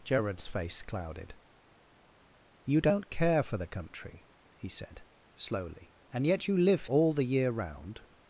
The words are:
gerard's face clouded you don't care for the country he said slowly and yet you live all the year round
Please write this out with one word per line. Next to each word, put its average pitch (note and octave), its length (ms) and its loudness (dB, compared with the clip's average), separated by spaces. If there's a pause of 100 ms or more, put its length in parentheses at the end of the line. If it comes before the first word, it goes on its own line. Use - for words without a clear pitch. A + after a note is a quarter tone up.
gerard's G#2 440 0
face E2+ 340 -2
clouded E2 540 -8 (1300)
you D3 180 4
don't G3+ 280 2
care E3 340 4
for - 140 -4
the F2 100 -4
country - 640 -12 (260)
he - 140 -10
said - 340 -8 (320)
slowly F2+ 600 -6 (160)
and B2+ 140 -2
yet F#3 220 2
you G3 100 2
live F#3 300 4
all D#3 240 4
the D3 120 2
year C3 260 2
round F2 520 -6 (280)